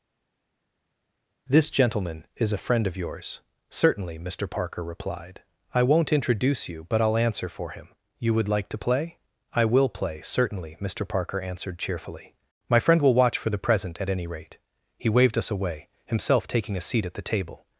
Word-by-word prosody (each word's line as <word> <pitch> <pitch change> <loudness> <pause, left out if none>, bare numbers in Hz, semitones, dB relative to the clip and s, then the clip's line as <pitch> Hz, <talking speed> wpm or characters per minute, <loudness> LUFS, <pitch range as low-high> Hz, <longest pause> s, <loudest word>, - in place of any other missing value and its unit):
"This 155 +2 +7
gentleman 100 - 0
is 110 -3 +1
a 95 -5 -3
friend 115 -3 +1
of 95 -1 -4
yours?" 90 - -4 0.3
"Certainly," 85 -5 +2
Mister 90 +2 -2
Parker 85 - -6
replied. 85 +2 -9 0.3
"I 125 - +3
won't 150 +6 +3
introduce 130 -2 +2
you, 80 -2 -11
but 110 - +1
I'll 110 0 +2
answer 115 -5 +1
for 85 - -9
him." - - -13 0.3
"You 115 -1 0
would 110 -2 0
like 105 -1 -1
to - - -6
play?" 130 +10 -2 0.4
"I 120 - +3
will 130 +4 +4
play, 85 -9 -6
certainly," 95 -11 +1
Mister 100 0 -2
Parker 95 +1 -3
answered 90 -1 -5
cheerfully. - - -7 0.3
"My 120 -1 +5
friend 165 +2 +4
will 135 -3 +6
watch 125 -1 +4
for 110 - -3
the 105 - -2
present, 95 -6 0
at 95 -1 -3
any 90 -3 -3
rate." 80 -1 -11 0.4
He - - -2
waved 125 +1 +4
us - - +3
away, 90 -6 -5 0.2
himself 115 +2 +4
taking 105 -4 -2
a - - -4
seat 105 +3 +3
at 90 - -8
the - - -4
table. 95 -7 -5
105 Hz, 180 wpm, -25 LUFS, 90-120 Hz, 0.4 s, This